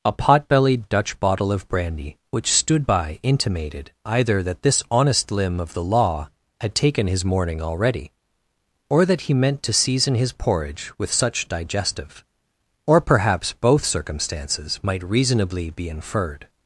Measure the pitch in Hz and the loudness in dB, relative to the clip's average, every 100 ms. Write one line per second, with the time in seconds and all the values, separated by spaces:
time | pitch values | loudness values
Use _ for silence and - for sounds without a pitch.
0 | - - - 147 - 135 135 127 110 101 | -2 0 4 4 4 2 4 0 0 -2
1 | 104 - 98 95 101 101 - 92 87 80 | -2 -2 -2 0 0 -2 -2 -4 -4 -6
2 | 71 - _ 120 - - - 156 131 95 | -10 -14 _ -6 0 0 2 0 2 0
3 | 80 85 127 139 - 87 76 76 73 _ | 0 -4 0 2 0 -2 -4 -10 -14 _
4 | 107 117 117 101 90 87 143 - - 117 | -2 0 2 2 0 0 2 0 0 2
5 | 143 123 - 101 95 87 85 90 87 113 | 2 2 -2 -2 0 -2 -4 -6 0 2
6 | 104 76 76 _ _ _ 113 - 147 143 | 2 0 -8 _ _ _ -6 0 0 0
7 | 98 92 92 95 85 80 80 82 117 95 | 0 0 0 0 0 -4 -4 0 0 -2
8 | - _ _ _ _ _ _ _ _ 143 | -10 _ _ _ _ _ _ _ _ 2
9 | 180 180 - 131 131 139 - 110 - 131 | 4 2 2 2 2 0 -2 0 0 0
10 | 139 117 123 - - 90 73 78 - - | 0 0 0 -2 0 0 -2 -10 -14 -8
11 | 98 - 120 - - 85 82 101 95 - | -4 0 0 -2 -6 -6 -4 -4 -4 -6
12 | 76 - _ _ _ _ _ _ - 165 | -14 -20 _ _ _ _ _ _ 4 4
13 | - 113 104 92 - - 120 147 - 87 | 6 2 4 0 -4 0 2 4 2 -4
14 | - 76 - 78 71 - 76 - 98 95 | -4 -6 -6 -6 -6 -8 -6 -6 -4 -4
15 | 90 113 127 120 92 90 82 82 85 80 | 0 0 2 2 0 -2 -6 -6 -8 -8
16 | - 110 85 73 - _ | -6 -4 -4 -8 -20 _